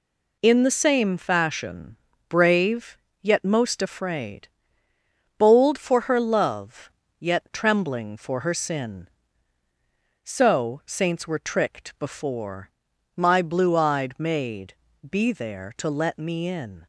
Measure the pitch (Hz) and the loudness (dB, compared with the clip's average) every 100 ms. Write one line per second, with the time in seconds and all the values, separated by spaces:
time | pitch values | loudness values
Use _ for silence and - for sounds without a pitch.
0 | _ _ _ _ 220 240 262 - 311 277 | _ _ _ _ 4 6 4 2 2 2
1 | 202 180 - 175 160 - 98 90 73 - | 2 -2 0 0 2 -2 -8 -10 -16 -20
2 | _ _ _ 170 175 175 190 233 - - | _ _ _ 0 2 2 0 -4 -10 -20
3 | _ _ 196 208 190 220 240 - 190 - | _ _ 0 0 2 0 0 -4 -6 -6
4 | 185 160 110 101 - _ _ _ _ _ | -6 -6 -8 -12 -20 _ _ _ _ _
5 | _ _ _ _ 214 240 277 285 - 247 | _ _ _ _ 8 8 6 2 0 0
6 | - 240 233 220 160 104 101 - - _ | 2 0 2 2 2 -2 -10 -20 -20 _
7 | _ _ 160 175 _ - 220 214 160 123 | _ _ -2 -2 _ 0 2 2 0 -4
8 | 107 107 - 127 156 170 - 160 117 95 | -8 -12 -6 -4 -2 -4 -4 -6 -6 -10
9 | 85 _ _ _ _ _ _ _ _ _ | -16 _ _ _ _ _ _ _ _ _
10 | _ _ - - 247 156 117 139 - - | _ _ -14 2 4 4 0 -8 -12 -2
11 | 185 170 - 156 - 196 143 - - _ | -2 -2 -6 -6 -4 -2 -2 -4 -20 _
12 | 147 - 147 123 104 95 95 _ _ _ | -10 -6 -6 -6 -8 -10 -16 _ _ _
13 | _ - 175 185 165 175 185 170 156 143 | _ 0 4 4 2 0 2 4 2 0
14 | 131 131 160 160 123 104 95 _ _ _ | -4 -4 -2 -2 -4 -8 -12 _ _ _
15 | 139 196 233 226 113 98 95 - 160 147 | -6 -2 -2 -2 -8 -8 -12 -6 -4 -2
16 | 160 - 156 165 175 180 117 90 | -2 -4 -6 -4 -4 -6 -8 -12